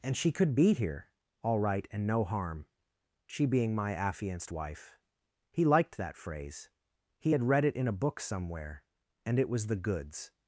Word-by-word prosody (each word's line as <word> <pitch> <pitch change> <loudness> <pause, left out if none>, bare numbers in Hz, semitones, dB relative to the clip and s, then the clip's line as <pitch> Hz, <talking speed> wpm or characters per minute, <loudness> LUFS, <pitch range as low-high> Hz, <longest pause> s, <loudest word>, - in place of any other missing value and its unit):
And 130 0 -2
she 170 - +3
could 155 -4 +2
be 180 +9 +8
here, 75 - -4 0.3
all 115 -1 +2
right, 100 -1 0
and 105 -1 -3
no 110 0 +2
harm, 90 -6 -5 0.6
she 145 - 0
being 120 -4 +2
my 105 -1 -1
affianced 95 -3 -4
wife." 75 -3 -9 0.5
He 170 - +2
liked 155 +2 +5
that - - -6
phrase. 70 -2 -10 0.5
He 155 - +2
had 145 -6 +4
read 140 +3 +5
it 145 - +2
in 130 -1 0
a - - +1
book 140 +9 -1
somewhere, 80 -5 -7 0.4
and 120 +3 0
it 135 - +3
was 115 -3 -2
the 110 - 0
goods. 85 -7 -5
105 Hz, 185 wpm, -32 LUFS, 90-135 Hz, 0.6 s, be